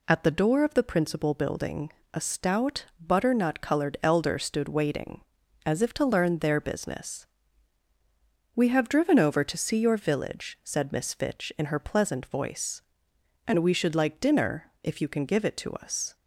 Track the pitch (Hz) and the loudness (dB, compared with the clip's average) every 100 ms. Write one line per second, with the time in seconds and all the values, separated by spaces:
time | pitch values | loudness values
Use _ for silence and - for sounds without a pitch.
0 | - 165 165 156 202 269 294 - 233 170 | 2 2 2 4 2 4 4 2 2 0
1 | 151 160 151 147 143 147 143 156 151 _ | 0 -2 -2 0 -2 -2 -6 -6 -10 _
2 | _ 156 - - 185 202 269 - - _ | _ -8 -6 -4 -2 0 -2 -4 -14 _
3 | 160 180 254 247 165 - - 151 143 - | 0 2 4 2 0 -4 -2 0 0 0
4 | 160 170 151 - - 151 143 147 147 - | 2 4 2 -2 -4 -4 -2 -2 -2 -2
5 | - - _ _ _ _ - 160 233 - | -8 -14 _ _ _ _ -2 0 0 0
6 | 277 196 175 170 156 151 - - - - | 2 4 2 2 2 0 -2 -8 -8 -10
7 | - - - _ _ _ _ _ _ _ | -12 -14 -18 _ _ _ _ _ _ _
8 | _ _ _ _ _ - 240 262 240 285 | _ _ _ _ _ 2 4 4 4 2
9 | 339 285 151 143 143 170 - 220 226 220 | 6 6 6 2 -2 -4 -2 0 2 2
10 | - 139 - - - - - 151 143 - | 0 -2 -4 -10 -14 -14 -6 -4 -2 -4
11 | - - 127 - - - 147 151 - 214 | -6 -6 -6 -6 -12 -6 -4 -4 -2 0
12 | 208 127 - 135 135 - - - _ _ | 0 -2 -6 -6 -6 -6 -10 -10 _ _
13 | _ _ _ _ - 180 175 175 175 160 | _ _ _ _ 0 2 2 2 0 0
14 | 156 - 262 294 110 135 - _ - - | -2 0 2 2 0 -4 -12 _ -8 -6
15 | 147 147 139 208 190 - - - - - | -6 -4 -2 0 0 -4 -10 -10 -8 -8
16 | - - | -8 -10